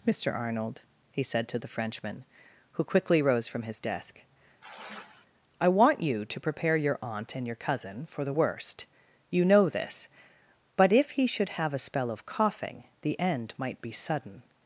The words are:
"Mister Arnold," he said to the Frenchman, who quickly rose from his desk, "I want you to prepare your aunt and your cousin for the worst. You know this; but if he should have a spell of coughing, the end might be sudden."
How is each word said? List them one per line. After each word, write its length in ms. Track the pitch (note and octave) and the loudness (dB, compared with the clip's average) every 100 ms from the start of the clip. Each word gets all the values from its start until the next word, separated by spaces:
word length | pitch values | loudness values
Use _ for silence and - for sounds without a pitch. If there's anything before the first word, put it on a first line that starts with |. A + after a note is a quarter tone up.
"Mister 280 | - - - | 0 0 -2
Arnold," 500 | A2+ A#2 A2+ A2+ B2+ _ _ _ | -2 -4 -2 -4 -8 _ _ _
he 100 | - | -6
said 260 | C3 A#2 A#2 | -2 -2 -2
to 120 | A#2+ | -6
the 80 | A2+ | -6
Frenchman, 580 | - A2+ - G#2+ C3 - _ - _ _ | -6 -6 -6 -10 -10 -16 _ -20 _ _
who 120 | - | -6
quickly 380 | D#3 - - E3 | 0 0 4 4
rose 260 | C#3 A#2+ A2+ | 6 2 0
from 140 | B2+ | -6
his 160 | A2+ A2 | -6 -6
desk, 440 | A#2 F2 - - _ _ _ _ - - - - - - _ _ _ _ | -6 -6 -8 -18 _ _ _ _ -20 -16 -14 -14 -16 -20 _ _ _ _
"I 80 | F3+ | 2
want 320 | F#3 B3+ - | 6 6 4
you 240 | D#3+ A2 | 0 -2
to 160 | G#2+ C#3+ | -4 -4
prepare 380 | D#3 D3 E3 D#3+ | -4 -2 0 2
your 200 | D3 C3+ | 0 -2
aunt 340 | B2 G#2 A2 C3+ | -4 -6 -6 -6
and 100 | A#2+ | -6
your 120 | A2+ | -6
cousin 480 | - C3 G2 G2+ D#3 | -2 -2 -4 -10 -10
for 180 | - | -6
the 80 | C#3 | -4
worst. 560 | C#3 C3+ - - - - _ _ _ _ | 0 0 0 -4 -6 -12 _ _ _ _
You 120 | F3+ | 2
know 240 | F3+ G3+ F3+ | 6 6 6
this; 400 | - - - - - - _ _ _ _ - | 0 -4 -6 -8 -14 -20 _ _ _ _ 4
but 160 | F#3+ | 6
if 200 | A3+ D4 | 6 4
he 140 | - B3+ | 0 0
should 240 | - G3 | 0 -2
have 240 | - D#3 | -2 -2
a 80 | C#3 | -2
spell 300 | - C#3 A#2+ | -2 -2 -2
of 160 | A2 - | -4 -10
coughing, 600 | - G#3+ - - - - _ | 0 0 0 -10 -10 -20 _
the 140 | D3+ - | -4 0
end 380 | F3+ C#3 A2+ - | 0 -2 -4 -6
might 240 | C3 - | -6 -6
be 120 | A#2+ | -6
sudden." 500 | - - D3+ G#2+ G2 _ _ | -4 -2 -4 -6 -18 _ _